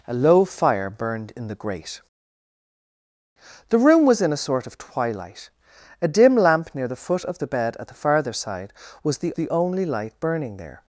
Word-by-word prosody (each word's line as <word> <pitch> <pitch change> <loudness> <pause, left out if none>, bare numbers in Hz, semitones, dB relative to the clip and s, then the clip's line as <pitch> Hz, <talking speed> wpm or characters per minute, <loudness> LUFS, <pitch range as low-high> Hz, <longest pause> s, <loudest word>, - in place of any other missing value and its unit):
A 120 - -8
low 165 +10 +6
fire 130 - 0
burned 110 +1 -7
in 120 -2 -11
the 105 - -9
grate. 95 -5 -9 1.7
The 230 - +4
room 305 +5 +7
was 240 -5 +5
in 165 -5 +2
a - - -4
sort 130 -4 -3
of - - -17
twilight. 115 -9 -7 0.5
A 170 - +1
dim 240 - +6
lamp 165 -6 +3
near 130 -4 -5
the 130 - -8
foot 180 +7 -4
of 180 - -7
the 145 - -6
bed 115 -3 -3
at - - -12
the - - -20
farther 150 -4 0
side 95 -1 -7 0.3
was 150 -3 -2
the 170 -1 -4
the 165 -1 -5
only 180 +3 -1
light 110 - -6
burning 160 -10 -4
there. - - -17
145 Hz, 190 wpm, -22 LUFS, 115-175 Hz, 1.7 s, room